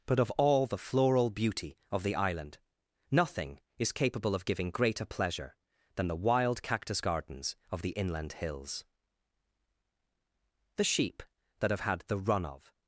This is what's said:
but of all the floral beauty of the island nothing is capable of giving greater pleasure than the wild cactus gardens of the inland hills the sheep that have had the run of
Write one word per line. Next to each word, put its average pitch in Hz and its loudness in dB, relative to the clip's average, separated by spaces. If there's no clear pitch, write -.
but 127 2
of 117 2
all 143 4
the 101 -4
floral 131 4
beauty 104 -2
of 98 -2
the 101 0
island 82 -2
nothing 85 0
is 117 0
capable 110 0
of 92 -6
giving 90 -2
greater 113 0
pleasure 85 -4
than 90 0
the 85 0
wild 120 2
cactus - -4
gardens 76 -4
of 87 -4
the 92 -4
inland 82 -4
hills 69 -8
the 208 2
sheep - 0
that 104 2
have 104 0
had 92 0
the 104 0
run 98 2
of 69 -14